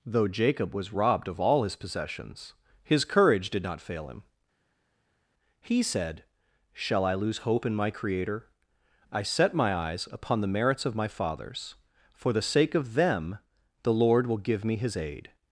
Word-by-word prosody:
Though 115 -3 +2
Jacob 115 +8 +1
was 100 +1 -6
robbed 100 +2 +2
of - - -7
all - - +4
his - - -3
possessions, - - -9 0.3
his 150 -2 +3
courage 100 - +5
did 100 - -2
not 90 -4 -6
fail 80 -5 -9
him. 65 - -15 1.4
He 240 0 +1
said: 80 - -3 0.5
"Shall 95 - 0
I 95 0 +2
lose 110 +3 -2
hope 115 +2 0
in 110 -3 0
my 105 +1 0
Creator? 105 +2 -4 0.6
I - - -2
set - - +3
my 100 -2 +2
eyes 85 +2 -4
upon 120 -3 -2
the 100 -1 -1
merits 135 +5 +2
of 125 -5 -2
my 110 -1 -2
fathers. 80 -4 -6 0.4
For 125 - -1
the 110 -1 +1
sake 150 - +3
of 135 -10 0
them 110 - +1 0.5
the 115 - +3
Lord 115 +2 +5
will 115 -1 0
give 105 +1 -2
me 110 0 0
His 120 -2 -3
aid." 75 -2 -7
110 Hz, 175 wpm, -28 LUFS, 95-120 Hz, 1.4 s, courage